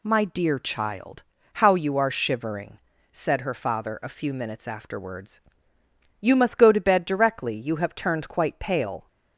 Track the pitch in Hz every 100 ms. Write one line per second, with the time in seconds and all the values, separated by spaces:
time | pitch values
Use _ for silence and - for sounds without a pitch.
0 | 214 220 208 185 170 135 - - 107 98
1 | - - _ _ _ - 214 185 147 139
2 | 135 - - 123 113 104 104 104 _ _
3 | _ - - 139 127 120 131 113 110 110
4 | 110 - 147 135 113 110 - 107 - 107
5 | 92 92 101 - _ _ _ _ _ _
6 | _ _ 214 262 240 - 226 208 185 185
7 | 170 190 226 - 120 107 131 160 170 -
8 | 185 160 - - 156 - - 175 107 92
9 | _ _ _